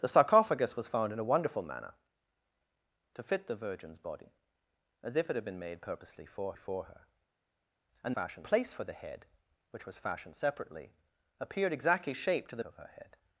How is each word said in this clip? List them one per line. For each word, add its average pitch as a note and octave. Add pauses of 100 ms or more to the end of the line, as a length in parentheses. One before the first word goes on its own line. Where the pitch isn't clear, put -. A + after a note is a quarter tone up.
The -
sarcophagus D3
was A2+
found A2
in A2+
a A2+
wonderful B2+
manner B1 (1200)
to -
fit F#3+
the A#2
virgin's F#2
body - (720)
as A#2+
if E3
it D3+
had G#2+
been F#2+
made F2
purposely E2+
for G2
for F#2+
her, - (960)
and B2+
fashioned F#2
place A#3+
for -
the E2
head, - (440)
which -
was -
fashioned F2
separately, D#2+ (500)
appeared F#3+
exactly D3+
shaped E3
to A#2+
the A2+
of E2
her -
head. - (240)